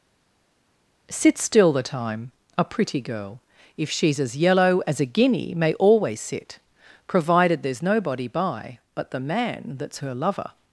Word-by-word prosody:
Sit 315 -3 +3
still," 195 -8 +5
the 130 -2 -1
time:'' 120 -2 -7 0.3
a 175 - +4
pretty 170 - -3
girl, 110 -1 -10 0.4
if 155 -2 -4
she's 150 -4 +1
as 135 -2 -3
yellow 185 +2 +4
as 150 -3 -2
a 145 - +2
guinea, 225 - +1
may 160 -1 +1
always 195 - +4
sit, - - -9 0.5
provided 175 -4 +3
there's 130 -3 -5
nobody 170 - -1
by 165 -5 -5 0.2
but - - -8
the 135 - -6
man 190 - -4
that's - - -9
her 135 -3 -8
lover." 190 +10 -4
155 Hz, 150 wpm, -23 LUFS, 130-185 Hz, 0.5 s, still